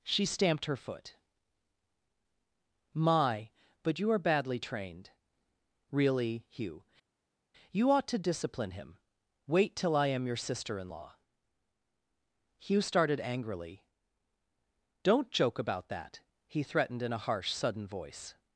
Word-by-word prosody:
She 200 - +3
stamped 175 -7 +2
her 145 - -1
foot. 120 - -12 1.8
"My, 150 -9 +3 0.3
but 160 0 0
you 210 +3 +1
are 220 - +4
badly 145 -8 +2
trained. 95 -2 -8 0.8
Really, 125 -5 +2
Hugh, - - -8 0.9
you 240 +8 +5
ought 280 -1 +4
to 240 - 0
discipline 150 - -3
him. 100 +2 -14 0.5
Wait 185 +7 +4
till 170 -5 +1
I 145 -1 +5
am 130 -2 0
your 120 -1 -2
sister 115 -3 -4
in 90 -1 -10
law." 85 -1 -14 1.4
Hugh 200 +1 +2
started 165 -7 +3
angrily. 105 -8 -6 1.2
"Don't - - +4
joke - - +3
about - - -3
that!" - - -9 0.2
he 150 - -2
threatened 125 -2 0
in 120 -1 -2
a 115 - -2
harsh, 105 - -1
sudden 105 0 -2
voice. - - -10
135 Hz, 125 wpm, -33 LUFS, 115-165 Hz, 1.8 s, you